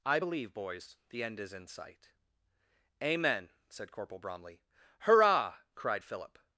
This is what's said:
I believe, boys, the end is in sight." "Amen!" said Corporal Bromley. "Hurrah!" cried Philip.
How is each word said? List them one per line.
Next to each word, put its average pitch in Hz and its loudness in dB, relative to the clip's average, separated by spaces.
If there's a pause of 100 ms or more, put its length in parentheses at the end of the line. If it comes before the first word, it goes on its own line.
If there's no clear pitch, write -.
I 143 2
believe, 160 -2
boys, 92 -8 (140)
the 120 -6
end 110 -8
is 98 -10
in 92 -16
sight." - -18 (880)
"Amen!" 147 0 (200)
said 104 -14
Corporal 95 -10
Bromley. 87 -12 (380)
"Hurrah!" 202 6 (180)
cried 107 -4
Philip. - -12 (200)